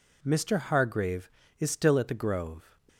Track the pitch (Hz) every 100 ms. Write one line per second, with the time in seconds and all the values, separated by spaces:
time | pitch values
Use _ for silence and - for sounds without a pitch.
0 | _ _ 135 156 - 196 - 147 123 107
1 | 92 90 - _ _ _ 151 - 156 139
2 | 117 110 110 92 82 80 - _ _